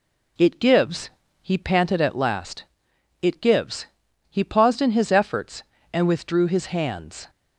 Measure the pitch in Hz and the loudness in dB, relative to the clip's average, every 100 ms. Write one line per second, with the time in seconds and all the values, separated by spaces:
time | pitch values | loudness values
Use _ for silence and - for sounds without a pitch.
0 | _ _ _ - 170 - 247 240 135 170 | _ _ _ 2 2 4 4 4 2 -6
1 | - _ _ _ - 190 - 185 180 180 | -14 _ _ _ -4 -4 0 0 0 0
2 | 147 123 131 101 90 - - _ _ _ | 0 0 -2 -4 -8 -18 -20 _ _ _
3 | _ _ 180 - 233 190 85 - - _ | _ _ -4 0 0 0 0 -12 -14 _
4 | _ _ _ - 196 214 233 240 277 220 | _ _ _ -6 -2 2 2 2 0 0
5 | 214 190 208 107 - - - _ _ 170 | 2 2 2 -6 -8 -18 -20 _ _ -2
6 | 175 170 - 170 175 185 - 175 147 92 | 0 0 0 0 2 0 -2 -4 -4 -6
7 | 78 - - _ _ | -12 -18 -20 _ _